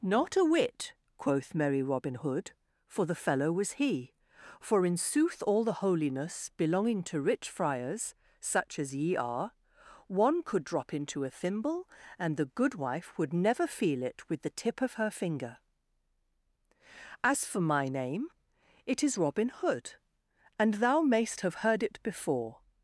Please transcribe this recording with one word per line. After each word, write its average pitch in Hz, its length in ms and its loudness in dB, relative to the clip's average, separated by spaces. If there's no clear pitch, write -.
"Not 220 340 2
a 381 80 6
whit," - 520 2
quoth 139 360 0
merry 143 300 2
Robin 131 320 -2
Hood, 135 380 -4
for - 180 0
the 165 160 -4
fellow 147 300 2
was 190 220 -2
he, 185 400 -2
"for 202 240 2
in 175 140 2
sooth - 460 0
all 208 200 2
the 220 180 -2
holiness 156 680 -2
belonging 185 540 0
to 156 180 -4
rich - 260 0
friars, 147 680 -4
such - 400 -2
as 139 160 -4
ye 156 200 0
are, 123 360 -2
one 240 340 4
could 196 220 -2
drop - 280 -4
into 143 320 -4
a 135 60 -4
thimble 220 580 -4
and 160 180 0
the 147 140 0
goodwife 175 680 -2
would 147 120 0
never 214 360 2
feel 143 340 0
it - 260 -8
with - 140 -4
the - 160 -6
tip - 240 -4
of 254 140 -2
her 214 160 -2
finger. 139 480 -4
As 277 220 2
for - 160 -2
my 147 260 4
name, 135 440 -2
it 262 160 0
is 269 160 0
Robin 208 320 2
Hood, - 460 -4
and 220 180 4
thou 247 260 4
mayst 233 400 2
have 180 140 -2
heard 220 280 2
it - 200 -6
before." 123 580 -4